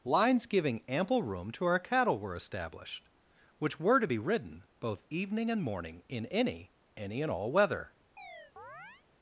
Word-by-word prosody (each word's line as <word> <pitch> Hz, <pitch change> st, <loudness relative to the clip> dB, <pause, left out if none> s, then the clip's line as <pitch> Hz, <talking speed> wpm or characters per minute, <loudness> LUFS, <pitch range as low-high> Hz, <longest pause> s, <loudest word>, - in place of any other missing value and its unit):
Lines 235 Hz, 0 st, +5 dB
giving 150 Hz, -, +1 dB
ample 190 Hz, -, +2 dB
room 95 Hz, -, -6 dB
to 115 Hz, -, -4 dB
our 175 Hz, +1 st, +5 dB
cattle 245 Hz, -, +3 dB
were 100 Hz, -4 st, -7 dB
established, 85 Hz, -, -8 dB, 0.5 s
which 155 Hz, +1 st, -2 dB
were 230 Hz, +11 st, +6 dB
to -, -, +1 dB
be 120 Hz, -3 st, 0 dB
ridden 85 Hz, -4 st, -2 dB, 0.2 s
both 110 Hz, -5 st, -5 dB
evening 205 Hz, +8 st, -2 dB
and 225 Hz, -3 st, 0 dB
morning 85 Hz, -, -6 dB
in 115 Hz, -4 st, -6 dB
any 245 Hz, +6 st, -1 dB, 0.2 s
any 110 Hz, +6 st, -6 dB
and 155 Hz, -, -1 dB
all -, -, -3 dB
weather. 205 Hz, +2 st, +3 dB
155 Hz, 155 wpm, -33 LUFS, -, 0.5 s, were